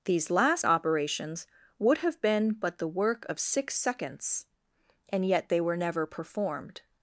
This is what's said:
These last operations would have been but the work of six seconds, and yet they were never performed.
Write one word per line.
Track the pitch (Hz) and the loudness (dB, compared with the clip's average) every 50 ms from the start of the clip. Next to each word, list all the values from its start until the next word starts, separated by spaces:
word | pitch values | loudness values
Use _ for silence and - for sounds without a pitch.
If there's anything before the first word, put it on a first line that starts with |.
| _ | _
These | - 180 165 - - | 0 0 0 2 2
last | 170 185 233 294 339 - - | 4 4 4 4 2 2 2
operations | 117 165 165 - 160 160 151 147 151 - - 156 151 160 - - _ _ - - _ _ _ | 2 2 2 2 0 0 0 0 -2 -4 -6 -6 -8 -10 -10 -12 _ _ -20 -20 _ _ _
would | 202 233 302 - | 4 4 4 4
have | - 349 - _ | 2 -2 -2 _
been | - 214 214 214 214 220 | 2 2 2 4 2 0
but | 214 214 - 175 - - | 0 0 -4 -6 -2 -2
the | 170 160 | -4 -4
work | 170 190 202 220 233 226 - - | 0 0 0 0 0 -2 -6 -8
of | 160 - | -4 -2
six | - - - 277 269 - - | 0 0 0 0 -2 -2 -4
seconds, | - - 254 247 - 175 135 139 - - - - - - _ _ _ _ _ _ _ _ _ _ _ _ _ | 0 0 -2 -2 -2 -8 -10 -8 -6 -4 -4 -4 -4 -6 _ _ _ _ _ _ _ _ _ _ _ _ _
and | - 190 185 | -2 0 2
yet | 190 185 170 - _ | 2 2 0 2 _
they | 170 170 | 0 2
were | 170 170 170 | 2 0 -2
never | 175 175 170 165 165 156 | -2 -2 -2 -2 -2 -4
performed. | 156 - - 165 - - 214 208 170 147 139 - - - - _ _ _ _ | -4 -6 -12 -12 -8 -6 -4 -4 -4 -4 -6 -10 -12 -16 -18 _ _ _ _